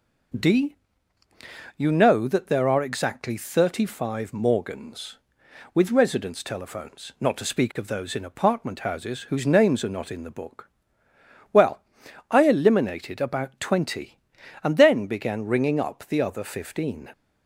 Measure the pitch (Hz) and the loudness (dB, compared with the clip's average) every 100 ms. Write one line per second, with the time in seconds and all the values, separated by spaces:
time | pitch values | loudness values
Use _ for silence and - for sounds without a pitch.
0 | _ _ _ 101 151 233 285 _ _ _ | _ _ _ 0 4 4 2 _ _ _
1 | _ _ _ _ - - - - 147 156 | _ _ _ _ -20 -20 -20 -2 0 6
2 | 233 120 120 185 - 139 131 135 143 123 | 6 6 2 -2 0 2 4 2 0 -4
3 | 123 - - 113 - - 175 - 214 - | -4 -4 -8 -8 -2 0 0 0 -4 -4
4 | 117 110 107 107 117 113 - - 80 - | -6 -4 -6 0 2 2 -2 -12 -14 -16
5 | - - _ _ _ - - 165 185 247 | -16 -18 _ _ _ -20 -4 0 2 2
6 | 247 123 95 82 - 98 90 - 76 - | 2 0 -6 -10 -10 -10 -10 -14 -14 -18
7 | - _ 135 - - - 120 - 104 104 | -20 _ -4 -2 -6 -2 -2 -4 -8 -8
8 | 92 - 90 - 180 - 120 90 101 82 | -6 -8 -10 0 0 0 -8 -6 -6 -6
9 | 101 123 - 139 131 180 220 123 107 95 | -8 -10 -6 -4 2 4 4 2 -2 -6
10 | 85 90 82 82 85 - - _ _ _ | -8 -10 -12 -12 -14 -16 -20 _ _ _
11 | _ _ _ - _ 208 160 - _ _ | _ _ _ -20 _ 4 4 0 _ _
12 | - - _ 240 311 175 180 214 113 85 | -20 -20 _ 4 6 6 4 4 0 -6
13 | - 95 135 135 135 _ - 185 160 - | -10 -6 -4 -4 -8 _ -2 -2 -2 -6
14 | 71 _ _ _ - - - 156 311 175 | -12 _ _ _ -20 -6 -2 6 6 6
15 | 101 107 117 107 107 127 139 151 - - | -2 -4 -4 -4 0 0 2 0 -4 -8
16 | - 151 110 98 101 98 - - 160 - | -4 -2 -2 -4 -10 -10 -10 -8 -6 -8
17 | - - _ _ | -14 -20 _ _